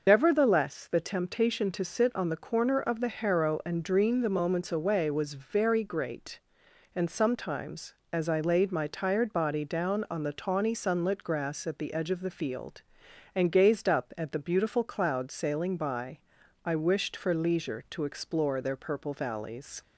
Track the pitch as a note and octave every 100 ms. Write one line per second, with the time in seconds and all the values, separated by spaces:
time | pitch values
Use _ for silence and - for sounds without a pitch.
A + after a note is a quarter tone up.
0 | - G#3+ D#4+ D4+ C4 F3 C#3 - - E3
1 | - F3+ F3+ - A#3 - G3+ F#3 F#3 -
2 | B3 F#3+ F3 D#3+ - A3+ A#3+ C4+ A#3+ A3+
3 | B3 - G#3+ F3 D#3 D#3 - E3+ D#3+ F#3+
4 | G#3+ B3 A#3 F#3+ F3 F3+ - E3 F3 G#3
5 | D#3 D3 D3 C#3+ - G#3 A3+ A3+ G#3+ D#3+
6 | B2+ - - - _ _ _ _ _ F3+
7 | F3 - A3 B3 - C#3 C#3+ D#3+ - _
8 | _ E3+ D#3+ D#3 D#3+ F3 F#3+ E3+ D3+ -
9 | F#3+ G3+ A#3 F3 D#3 D3+ D3 E3 F3+ G#3
10 | G#3+ E3 D3 C#3+ - F#3 A3 A3+ G3 F3+
11 | F3 G3 - D#3 C#3 D3 E3 D3+ D3+ D#3+
12 | D#3+ F3+ F#3 - C#3+ B2+ - - _ _
13 | - - - F#3 F3 F#3+ G3 A3+ - D3
14 | - - D#3 D3+ C#3+ F3+ G#3+ B3 A#3 -
15 | F3 B2+ C3 - D3+ D3 F3+ F3 D3+ A#2+
16 | B2+ D#3 _ _ - _ - D#3+ D#3+ G3
17 | - - F#3 E3 E3 E3+ D3 A2 - -
18 | D3 - - E3 D3 C3+ C3+ C3+ - C#3+
19 | D3 C#3+ C3 G#2+ G#2+ A#2+ - - _